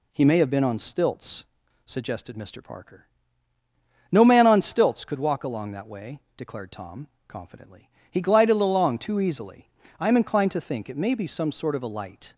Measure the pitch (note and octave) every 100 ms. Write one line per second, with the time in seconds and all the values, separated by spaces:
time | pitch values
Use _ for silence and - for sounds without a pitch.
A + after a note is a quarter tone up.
0 | _ - C#3+ E3+ C#3 C#3 C3+ G#2+ - -
1 | D#3+ - - - - _ _ _ - C3+
2 | A#2+ A2+ - G#2+ G2+ - - G#2 - F#2+
3 | _ _ _ _ _ _ _ _ _ _
4 | _ G3 A#3 A#3+ A#3 G#3+ - - F#3 A2+
5 | - C3+ D3+ C#3+ C#3 A2+ G#2 G2+ G#2+ G2+
6 | A2 D3 _ - B2 A2+ F#2+ - F2 F#2+
7 | D3 _ _ G2+ F2 - F2+ F#2 _ _
8 | _ F3+ F3+ G#3+ A3+ G#3+ G3 F#3+ E3 A#2
9 | - G#3 F#3+ C#3 G2+ - _ _ _ _
10 | F#3+ A#3+ G#3+ G#3 G3 F3 - A#2+ G2+ C3+
11 | G3+ A#3+ F3 - D#3 - D#3+ C#3+ B2 G#2+
12 | G2 - -